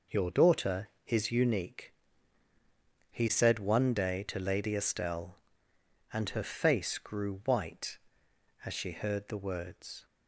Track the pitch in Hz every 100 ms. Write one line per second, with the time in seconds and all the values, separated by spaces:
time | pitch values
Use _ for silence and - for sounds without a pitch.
0 | _ 104 90 135 175 156 - 92 107 _
1 | - 113 - 120 123 107 87 - - _
2 | _ _ _ _ _ _ _ _ _ _
3 | _ - 113 - 117 110 101 113 131 107
4 | 92 92 101 95 95 101 107 104 - -
5 | 90 85 87 - _ _ _ _ _ _
6 | _ 110 104 117 98 - 165 117 - -
7 | - 104 101 98 120 120 85 - - -
8 | _ _ _ _ _ _ - - 92 -
9 | 107 101 101 104 98 90 87 - - -
10 | _ _